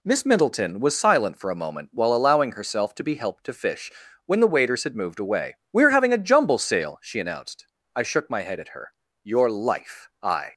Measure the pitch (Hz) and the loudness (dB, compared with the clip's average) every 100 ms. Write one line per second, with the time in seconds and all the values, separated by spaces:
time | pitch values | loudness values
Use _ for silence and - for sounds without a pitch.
0 | 190 269 269 220 143 - 92 95 143 - | 0 0 2 4 4 2 -4 0 -2 2
1 | 214 160 101 - 98 87 80 76 76 - | 4 4 2 -4 -6 -4 -6 -8 -10 0
2 | 113 120 135 147 131 104 101 107 104 - | 2 4 4 4 2 -4 -6 -4 -4 -4
3 | 151 147 110 - - 123 101 78 - - | -6 -4 -6 -8 -14 -4 -4 -4 -14 -20
4 | - _ - 202 226 156 123 123 151 113 | -20 _ -2 2 4 4 2 0 -4 -4
5 | 90 82 98 101 67 - _ 220 294 269 | -6 -4 -2 -2 -2 -12 _ 2 4 4
6 | 254 240 185 277 226 123 - 98 76 73 | 2 0 4 4 4 0 0 -2 -2 -8
7 | - 113 87 76 - - _ _ _ 123 | -10 -6 -6 -8 -12 -20 _ _ _ -6
8 | 117 156 147 110 90 92 - - - _ | -2 -4 -4 -8 -6 -10 -10 -16 -18 _
9 | _ _ 104 117 123 104 120 98 - - | _ _ -2 2 2 0 -2 -4 -6 -20
10 | - _ 101 80 69 | -20 _ -4 -4 -4